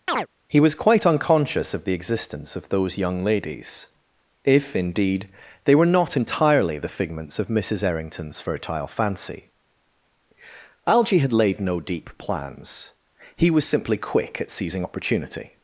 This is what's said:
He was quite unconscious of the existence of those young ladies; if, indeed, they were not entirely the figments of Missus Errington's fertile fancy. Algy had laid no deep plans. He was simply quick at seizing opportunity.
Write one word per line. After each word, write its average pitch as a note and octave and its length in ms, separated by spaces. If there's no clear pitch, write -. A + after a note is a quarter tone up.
He D3 120
was D3+ 160
quite G#3+ 320
unconscious D3+ 640
of F2 120
the F#2 80
existence E2+ 600
of - 140
those F#2+ 300
young F#2 240
ladies; F2 640
if, C#3 320
indeed, F#2+ 520
they C#3 100
were E3 160
not F3 260
entirely B2 640
the D2 140
figments D#2+ 480
of G2 100
Missus G#2+ 320
Errington's D#2+ 580
fertile D#2+ 500
fancy. - 640
Algy G#3 340
had C3+ 120
laid G#2 300
no F2+ 180
deep E2 380
plans. - 720
He E3+ 120
was D#3 160
simply A2+ 300
quick - 460
at - 80
seizing F2+ 340
opportunity. - 840